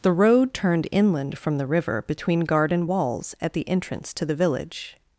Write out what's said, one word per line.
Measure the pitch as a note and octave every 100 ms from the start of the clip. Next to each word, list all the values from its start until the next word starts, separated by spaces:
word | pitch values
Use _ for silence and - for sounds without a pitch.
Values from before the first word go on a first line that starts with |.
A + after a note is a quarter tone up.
The | F#3
road | E3+ G#3+ B3 C4
turned | - F#3+ E3+ D#3
inland | G3 G#3 D#3 C#3 D3
from | - C#3+
the | C3+
river | E3 E3 A2+
between | - D#3 - E3+
garden | E3 D#3 D3+ F3 E3+
walls | F#3+ C3+ A#2 - -
at | E3
the | E3 -
entrance | F#3 - - -
to | -
the | D#3 D3+
village. | F3+ C3 - - - - _